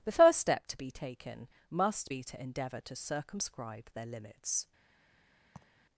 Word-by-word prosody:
The 220 - -3
first 330 +5 +10
step - - +2
to - - -6
be 135 -2 -8
taken 125 -3 -11 0.2
must 190 0 +1
be 130 -2 -6
to - - -11
endeavour 130 -1 -6
to 130 - -12
circumscribe 130 - -6
their 115 +1 -8
limits. 115 -3 -3
130 Hz, 140 wpm, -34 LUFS, 120-155 Hz, 0.2 s, first